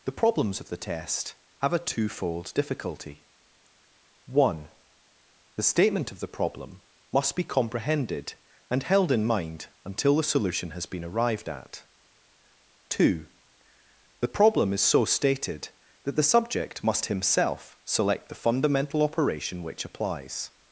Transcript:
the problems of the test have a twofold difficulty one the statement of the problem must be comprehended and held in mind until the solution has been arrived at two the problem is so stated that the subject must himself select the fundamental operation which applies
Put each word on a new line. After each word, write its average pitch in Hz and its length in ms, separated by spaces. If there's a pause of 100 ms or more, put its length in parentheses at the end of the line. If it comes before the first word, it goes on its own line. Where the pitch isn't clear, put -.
the - 80
problems 147 480
of - 100
the 87 120
test - 540 (260)
have 139 120
a 170 60
twofold 92 760
difficulty 80 720 (1000)
one 110 440 (880)
the 107 120
statement 180 400
of 95 120
the 95 60
problem 82 540 (300)
must 139 240
be 180 80
comprehended 117 920 (340)
and 135 140
held 185 280
in 110 140
mind 85 420 (160)
until 139 320
the 151 80
solution 95 460
has 87 160
been 85 180
arrived 107 460
at - 340 (1040)
two 92 400 (920)
the 120 80
problem 165 440
is 98 100
so 131 220
stated 135 680 (340)
that 139 120
the 147 140
subject 147 540
must 110 240
himself 95 760
select - 460
the - 120
fundamental 139 600
operation 90 640
which - 200
applies - 680 (200)